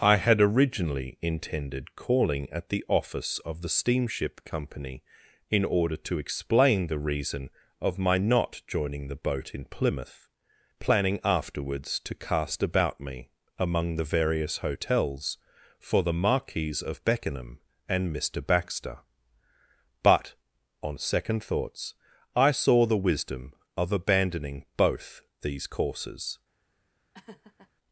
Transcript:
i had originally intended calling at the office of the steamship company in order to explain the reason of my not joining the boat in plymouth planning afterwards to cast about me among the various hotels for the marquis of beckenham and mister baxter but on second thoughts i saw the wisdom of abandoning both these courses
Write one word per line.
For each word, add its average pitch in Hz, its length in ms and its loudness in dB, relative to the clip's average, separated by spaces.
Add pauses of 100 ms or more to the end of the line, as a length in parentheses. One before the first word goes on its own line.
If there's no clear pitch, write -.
i 104 120 8
had 107 260 4
originally 95 800 2
intended 76 720 -4
calling 85 540 0
at 82 200 -6
the 104 180 -2
office - 580 -2
of 80 160 -6
the 85 80 -6
steamship 123 760 0
company 69 580 -8 (480)
in 101 120 4
order 85 320 2
to - 220 -4
explain 110 720 2
the 78 100 -2
reason 73 540 -4 (280)
of 90 200 -2
my 92 180 4
not 107 480 2
joining 71 440 -4
the 69 60 -4
boat 69 380 -4
in 69 120 -6
plymouth - 600 -4 (520)
planning 101 440 2
afterwards 69 760 -2
to - 160 -8
cast - 480 -2
about 90 360 0
me 65 300 -10 (300)
among 85 340 0
the 80 100 -2
various 80 540 0
hotels 76 800 -2 (420)
for - 220 2
the 85 120 0
marquis 85 600 0 (100)
of 78 220 -8
beckenham 67 540 -2 (280)
and 92 240 0
mister 73 300 -4
baxter 71 560 -2 (1040)
but - 320 4 (480)
on 73 160 -4
second 107 460 -2
thoughts - 500 -4 (420)
i 131 140 6
saw 123 380 4
the 110 100 4
wisdom 73 560 -2 (240)
of 90 140 0
abandoning 87 720 0 (120)
both 82 440 0 (200)
these 71 260 -4
courses - 720 -6 (1500)